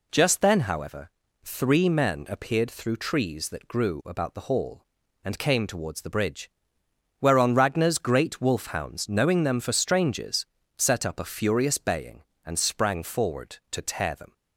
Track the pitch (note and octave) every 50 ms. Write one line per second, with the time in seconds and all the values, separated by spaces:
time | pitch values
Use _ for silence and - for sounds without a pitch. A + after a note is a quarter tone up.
0 | _ _ - C#3+ D#3+ F3+ - - - G3 A3 G3 B2 G2 F2 D2+ C#2+ D2 - C#2+
1 | C#2+ - _ _ _ _ _ _ _ - - - C3+ B2 C#3+ E3 F#3 F3+ E3 D#3
2 | C#3 G#2 D#2+ C#2+ C#2+ - G2 - - - A#2 A2 A#2 A#2+ - - - A2+ A#2 A2
3 | - - - D3+ A2 E2+ D2 D#2 - - - - - _ - A#2+ A#2+ G2+ E2 C#2+
4 | - - F2 - E2+ - _ G#2 - - C3+ A2+ D2+ B1 - - _ _ _ _
5 | _ _ _ _ _ F#2 - - - D3+ C#3 A#2 G#2+ F#2+ - F2 D#2 D#2+ D2+ -
6 | - E2 - G#2+ G#2 E2+ C#2+ - - _ _ _ _ _ _ _ _ _ _ _
7 | _ _ _ _ - C#3 C3+ C3 B2 B2 A#2+ B2+ C3 C#3 C#3 D#3+ D#3+ E3+ D#3+ -
8 | - B2 A#2+ C3 D#3+ - - - B2+ C3 B2+ G#2+ - - - E2 D2 B1+ C#2+ -
9 | - - G#2 G#2 B2 E3 F#3 F3 D#3+ C#3 B2 A#2+ - - A#2 - - - F3+ F#3
10 | F3+ C#3+ G2+ - G#1 - - - - _ _ _ _ _ _ - - - B2+ -
11 | - G2+ - - E2+ - - - A2 G#2 A2 A#2+ C3 C#3+ C#3+ - _ G#2+ F2 D#2
12 | B1+ A#1+ A1+ A1+ _ _ _ _ _ D#2+ E2+ - - - - - A2 G#2 G2 E2+
13 | E2 - - B2+ A2+ F2+ D2 C2+ B1 _ - - _ _ - - - - - -
14 | G2+ E2 D2 - F2 - _ _ _ _ _